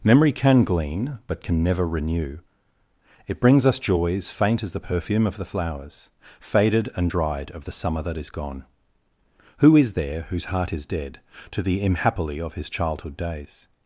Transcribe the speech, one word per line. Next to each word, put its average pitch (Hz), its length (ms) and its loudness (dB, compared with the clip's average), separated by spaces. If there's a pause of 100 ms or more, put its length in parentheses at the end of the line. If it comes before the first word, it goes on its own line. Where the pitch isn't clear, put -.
Memory 139 280 6
can 131 320 4
glean, 92 640 -2
but 85 140 -6
can 82 200 0
never 87 260 2
renew. 80 520 -4 (880)
It - 120 -6
brings 127 280 6
us 117 100 2
joys 90 540 -2
faint 107 320 0
as 92 80 -8
the - 80 -8
perfume 104 480 -2
of 98 100 -4
the 98 80 -8
flowers, 80 640 -8 (300)
faded 107 560 2
and 87 160 0
dried 76 420 -4
of 76 140 -14
the - 80 -10
Summer 80 300 -4
that 82 140 -6
is 76 140 -10
gone. 69 340 -10 (920)
Who 156 180 8
is 127 180 4
there 78 360 -4
whose 90 260 -4
heart 90 160 0
is 76 160 -6
dead 71 360 -8 (300)
to 98 120 -4
the 95 200 0
imhappily 85 640 0
of 80 80 -10
his 85 160 -8
childhood 78 480 -6
days? 80 520 -10 (160)